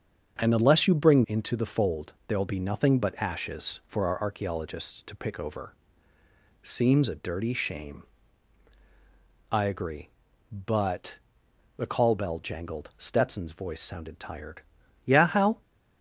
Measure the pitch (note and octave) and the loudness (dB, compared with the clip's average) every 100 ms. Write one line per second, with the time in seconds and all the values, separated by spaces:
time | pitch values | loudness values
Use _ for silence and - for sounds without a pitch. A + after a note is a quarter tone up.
0 | _ _ _ - A#2 A#2 A#2 D#3+ - D#3+ | _ _ _ -2 2 4 6 6 6 6
1 | D#3 C#3+ A2+ A2 - A2+ A2 - G2 D#2+ | 6 6 4 0 -2 -2 -2 0 0 0
2 | D2+ _ - G#2 G2+ G2 F#2 G2+ C#3+ C3 | -8 _ -4 -2 -2 -2 -4 2 4 4
3 | G#2 - G2 E2 - D#2 - - _ G#2+ | 2 -2 -4 -4 -8 -4 -2 -4 _ -2
4 | F#2 F#2 G#2 - F#2 E2 D#2 E2 - - | -2 -2 -4 -4 -4 -4 -6 -6 -6 -6
5 | - - A2 G#2 D2+ - - _ _ _ | -14 -8 -8 -6 -8 -8 -14 _ _ _
6 | _ _ _ _ _ _ - - B2 C#3 | _ _ _ _ _ _ -2 2 4 4
7 | B2+ D#2+ - F2 A2+ B2 - D#2 D2 C#2+ | 2 -2 -6 -4 -4 -4 -6 -8 -10 -14
8 | - _ _ _ _ _ _ - _ _ | -20 _ _ _ _ _ _ -20 _ _
9 | _ _ _ _ _ A2 G2+ F#2 F2 D2+ | _ _ _ _ _ 0 0 -2 -8 -8
10 | D2 _ _ _ _ G2+ F#2+ A2 G2 F2+ | -14 _ _ _ _ -12 -2 0 0 -2
11 | - - _ _ _ _ _ - B2 - | -8 -12 _ _ _ _ _ -10 -6 2
12 | A#2 G#2 F#2+ E2 - E2 E2+ D#2 - _ | 2 2 -2 -6 -6 -8 -8 -10 -12 _
13 | - A#2 B2+ - E2 - F2+ D#2 - F2 | 0 2 2 0 -4 -8 -8 -2 -4 -4
14 | D#2+ D#2+ - D#2 D2+ - _ _ _ _ | -12 -12 -12 -10 -12 -16 _ _ _ _
15 | - C#3 E3+ G#3 G3 A3+ _ _ _ _ | 4 6 6 4 2 0 _ _ _ _